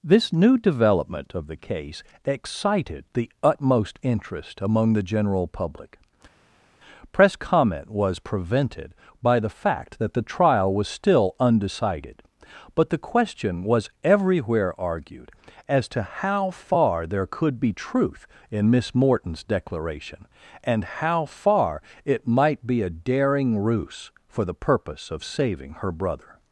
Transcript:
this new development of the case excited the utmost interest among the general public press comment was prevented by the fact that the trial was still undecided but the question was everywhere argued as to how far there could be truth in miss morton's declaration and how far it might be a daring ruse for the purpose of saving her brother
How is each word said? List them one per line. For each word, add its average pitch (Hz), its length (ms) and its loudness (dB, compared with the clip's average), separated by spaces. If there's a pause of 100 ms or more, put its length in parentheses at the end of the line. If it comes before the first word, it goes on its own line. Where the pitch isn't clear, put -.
this 196 300 4
new 214 240 6
development 107 760 0
of 85 100 -6
the 78 120 -12
case 80 440 -10 (240)
excited 139 880 -4
the 120 160 -2 (140)
utmost 131 580 2
interest - 580 -6
among 110 340 2
the 107 100 0
general 98 420 -2
public - 540 -10 (1120)
press 196 240 4
comment 110 560 0
was 101 300 0
prevented 95 760 -4 (300)
by 120 160 4
the 107 100 -2
fact - 480 -4
that - 160 -2
the 120 80 0
trial 110 540 2
was 104 120 0
still 127 540 2
undecided 104 800 0 (540)
but 160 160 2
the 156 80 0
question 104 640 -2
was 110 260 2 (160)
everywhere 143 760 2
argued 82 520 -8 (380)
as 139 200 0
to 117 140 -4
how 196 480 -4
far 107 560 0
there 95 200 -2
could 143 320 -2
be 113 140 0
truth - 540 -4 (240)
in 107 180 2
miss 120 260 2
morton's 123 480 0
declaration 82 840 -6 (360)
and 113 220 -2
how 165 400 -4
far 139 560 0 (240)
it 131 220 -2
might 131 400 2
be 120 160 0
a 90 80 -2
daring 131 680 0
ruse 104 540 -2 (180)
for - 160 -4
the 90 100 -6
purpose - 560 -2
of 78 140 -8
saving 78 560 -4
her 95 100 -2
brother 82 480 -6 (140)